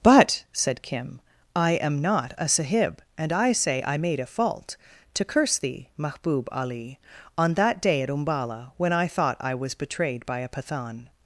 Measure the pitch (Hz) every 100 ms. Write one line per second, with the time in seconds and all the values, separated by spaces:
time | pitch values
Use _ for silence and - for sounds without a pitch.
0 | 220 269 175 - - - - 127 - 123
1 | 131 127 _ _ _ 175 170 170 151 143
2 | 165 202 123 - 156 - 139 220 147 78
3 | _ - 160 175 247 233 160 131 - 147
4 | 175 139 123 - 226 - - - - -
5 | _ - 196 302 285 - 135 127 127 -
6 | 147 - 170 139 123 - 127 120 117 135
7 | - - - - 165 170 220 226 202 147
8 | 131 143 147 147 120 113 123 - 175 175
9 | 175 - 147 - 131 127 131 - 143 -
10 | 160 123 - 123 127 - - 147 117 113
11 | 120 _